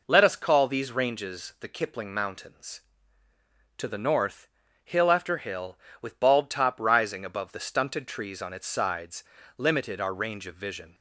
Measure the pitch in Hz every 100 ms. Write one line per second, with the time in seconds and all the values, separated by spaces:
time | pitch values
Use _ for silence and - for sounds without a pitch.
0 | - 165 202 - - 147 131 135 135 120
1 | 123 113 98 90 - _ 113 - 160 120
2 | 101 101 101 95 - _ - - _ _
3 | _ _ _ _ _ _ _ - 120 101
4 | 123 147 101 - - _ _ _ - 175
5 | 175 175 - 165 113 92 92 - - -
6 | 113 _ 127 139 147 - 127 123 110 117
7 | 107 95 95 101 95 - - - 131 151
8 | 127 - 104 92 92 92 - - 98 87
9 | 87 - - - - - 143 151 120 95
10 | 95 95 110 104 92 85 101 92 85 85